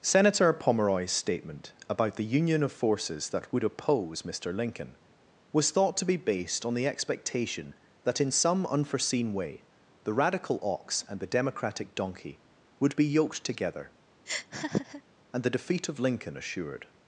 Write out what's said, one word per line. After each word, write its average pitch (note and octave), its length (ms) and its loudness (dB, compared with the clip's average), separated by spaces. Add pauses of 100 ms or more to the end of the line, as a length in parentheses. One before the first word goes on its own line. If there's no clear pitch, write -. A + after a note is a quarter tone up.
Senator G3 480 6
Pomeroy's G2+ 600 2
statement D#2+ 640 -4 (120)
about G#2+ 280 0
the A2 120 -2
''Union D#3 360 2
of C3+ 80 0
forces G2+ 580 -2
that - 240 -4
would B2+ 100 2
oppose" G#2 640 0
Mister F2 260 -6
Lincoln, G2 460 -6 (560)
was D3 160 4
thought G3 280 2
to G3 80 -2
be F3+ 120 2
based F#2+ 480 -2
on A#2+ 80 0
the B2 140 0
expectation A#2 880 -4 (280)
that - 160 0
in C3+ 120 4
some F3+ 340 2
unforeseen C3 680 0
way F#2 320 -4 (400)
the A2 100 0
Radical D3+ 500 2
ox - 440 -2
and G2+ 120 -8
the F#2 80 -6
Democratic B2 680 -2
donkey F#2 480 -6 (380)
would C#3+ 160 2
be D3+ 100 4
yoked D3+ 380 2
together, E2+ 480 -4 (1400)
and B2 100 -2
the B2 80 2
defeat E3 380 -2
of D3+ 100 -6
Lincoln A#2 400 -2
assured. C#2+ 480 -8 (220)